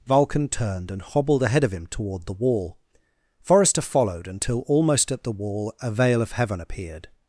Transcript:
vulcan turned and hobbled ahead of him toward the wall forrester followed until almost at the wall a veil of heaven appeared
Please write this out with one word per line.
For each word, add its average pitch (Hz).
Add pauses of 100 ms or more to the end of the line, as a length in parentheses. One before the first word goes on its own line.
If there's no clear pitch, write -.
vulcan 143
turned 92
and 95
hobbled 143
ahead 127
of 113
him 85
toward 95
the 101
wall 101 (640)
forrester 185
followed 92
until 101
almost 147
at 127
the 123
wall 104
a 123
veil 120
of 110
heaven 104
appeared 80 (180)